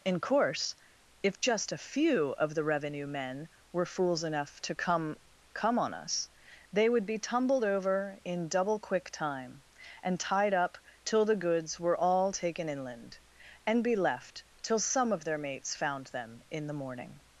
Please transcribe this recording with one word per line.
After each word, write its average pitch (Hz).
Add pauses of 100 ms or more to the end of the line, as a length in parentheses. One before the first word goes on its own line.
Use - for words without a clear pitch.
In 185
course, 196 (460)
if 196
just -
a 160
few 247
of 151
the 156
revenue 147
men 139 (220)
were 175
fools 175
enough 151
to -
come 160 (340)
come 233
on 131
us, - (420)
they 214
would 233
be 220
tumbled 254
over 196
in 175
double 190
quick -
time, 135 (380)
and 180
tied 196
up 180 (260)
till 220
the 214
goods 170
were 170
all 185
taken 170
inland, 131 (440)
and 226
be 233
left 156 (200)
till 226
some 247
of 170
their 156
mates 143
found 139
them 117
in 156
the 147
morning. 131 (180)